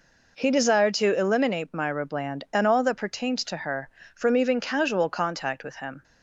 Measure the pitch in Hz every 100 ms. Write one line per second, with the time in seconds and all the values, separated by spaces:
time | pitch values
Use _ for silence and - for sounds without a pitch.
0 | _ _ _ - 269 269 233 214 208 202
1 | 208 196 190 226 269 175 160 165 151 147
2 | 143 147 139 139 - 202 214 240 254 240
3 | 202 - 247 254 - 170 151 135 135 _
4 | - _ 240 247 254 247 - 269 302 202
5 | 165 - 170 170 135 131 143 - 135 139
6 | _ _